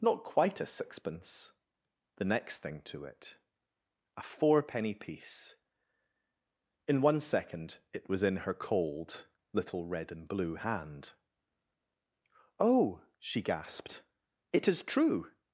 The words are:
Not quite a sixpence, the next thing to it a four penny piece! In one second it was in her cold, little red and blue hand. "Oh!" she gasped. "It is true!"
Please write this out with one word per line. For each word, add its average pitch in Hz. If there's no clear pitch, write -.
Not 220
quite -
a -
sixpence, -
the 101
next 107
thing 76
to 71
it -
a -
four 151
penny 110
piece! -
In 139
one 151
second 85
it -
was 95
in 95
her 92
cold, 82
little 90
red 82
and 80
blue 87
hand. 80
"Oh!" 196
she -
gasped. -
"It -
is 175
true!" 254